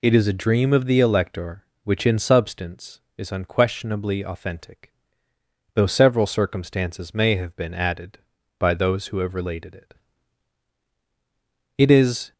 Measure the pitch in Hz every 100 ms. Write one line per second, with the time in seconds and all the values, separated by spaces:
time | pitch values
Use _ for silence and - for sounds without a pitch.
0 | 120 113 104 95 110 117 135 139 127 127
1 | 120 101 90 - 85 95 _ _ 104 98
2 | 123 110 - 127 107 - 85 90 - -
3 | _ - 101 95 92 - 120 - 110 107
4 | 101 98 95 90 95 87 - - _ _
5 | _ _ _ _ _ _ _ - 98 -
6 | 135 120 104 - 101 92 87 98 90 90
7 | 85 107 113 98 87 - 82 90 90 87
8 | 90 _ _ _ _ _ 87 87 95 95
9 | - 95 92 92 90 85 85 - _ _
10 | _ _ _ _ _ _ _ _ _ _
11 | _ _ _ _ _ _ _ - 139 139
12 | 127 120 -